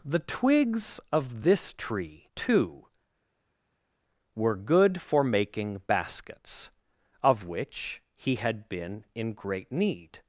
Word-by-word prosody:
The 160 +3 0
twigs 230 - +2
of 130 -7 -1
this 185 +3 +4
tree, 85 -8 -7
too, - - +1 1.5
were 110 -1 +1
good 180 - +5
for 145 -3 +3
making 105 -3 -1
baskets, - - -3 0.5
of 125 -9 +5
which 85 - -6
he 130 -1 -1
had 110 -1 -3
been 95 +4 -8
in 115 -1 -4
great 95 -1 -6
need. 125 - -2
115 Hz, 110 wpm, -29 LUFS, 100-165 Hz, 1.5 s, good